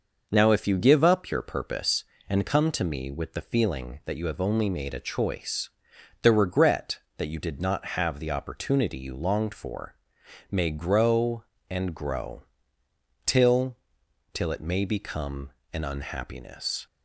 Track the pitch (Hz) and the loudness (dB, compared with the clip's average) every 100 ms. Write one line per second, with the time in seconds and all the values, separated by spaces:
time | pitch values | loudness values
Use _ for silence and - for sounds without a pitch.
0 | _ _ _ 107 110 107 - 95 120 143 | _ _ _ 4 6 4 4 4 6 6
1 | 160 180 - 64 - 67 - 50 - - | 6 2 0 -6 -4 -6 -4 -4 -4 -4
2 | - _ - 101 101 151 160 - 90 69 | -8 _ -2 0 2 2 2 0 -2 -2
3 | 67 73 80 - - 117 107 69 62 67 | -6 -6 -6 -6 -2 2 2 0 -8 -10
4 | - 73 82 78 95 113 104 85 69 64 | -8 -4 -4 -2 0 2 0 -2 -4 -6
5 | - - 101 53 - - - _ _ - | -6 -2 -2 -4 -8 -8 -10 _ _ -20
6 | - _ 120 107 95 135 156 92 - - | -20 _ 4 6 4 4 4 4 -4 -14
7 | _ - 78 78 82 71 92 98 - - | _ -8 -6 -4 -6 -4 -2 -2 -4 -4
8 | 85 71 78 71 - 65 - 139 104 67 | -4 -4 -4 -4 -6 -10 -2 0 0 -4
9 | 65 65 85 104 107 - 65 50 - _ | -8 -4 0 0 -2 -6 -10 -10 -12 _
10 | _ _ - - _ 98 85 78 85 104 | _ _ -20 -20 _ -2 0 -2 2 4
11 | 117 117 120 117 _ _ _ 92 92 82 | 4 2 0 -4 _ _ _ -4 -4 -4
12 | 71 65 55 57 _ _ _ _ _ _ | -4 -4 -6 -12 _ _ _ _ _ _
13 | _ _ - 131 123 123 131 123 _ _ | _ _ 0 4 6 4 0 -8 _ _
14 | _ _ _ - 82 - 78 92 98 107 | _ _ _ -4 -2 -2 -2 -2 0 -2
15 | - 78 73 69 67 _ _ 80 73 69 | -4 -6 -4 -6 -10 _ _ -6 -4 -6
16 | 69 69 64 65 52 - - - - _ | -6 -8 -8 -12 -14 -10 -8 -8 -12 _